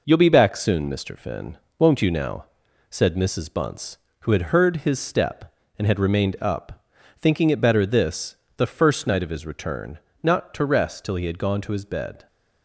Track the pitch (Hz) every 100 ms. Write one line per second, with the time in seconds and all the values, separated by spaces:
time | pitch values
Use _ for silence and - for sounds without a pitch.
0 | - 160 175 151 107 - - 85 71 67
1 | - - - 53 53 80 _ _ 160 139
2 | 95 82 65 50 - _ _ _ _ -
3 | 98 87 92 - 78 92 60 50 - -
4 | _ _ - 101 87 170 180 165 147 135
5 | - 123 80 - - _ _ - 104 101
6 | 98 104 98 95 104 80 - - _ _
7 | _ _ 160 151 160 131 117 110 98 117
8 | 82 - - _ _ - 123 - 160 135
9 | - 95 85 80 78 - 85 65 53 80
10 | _ _ 160 180 - - 143 135 80 -
11 | - 92 87 85 98 101 101 101 101 82
12 | 52 - _ _ _ _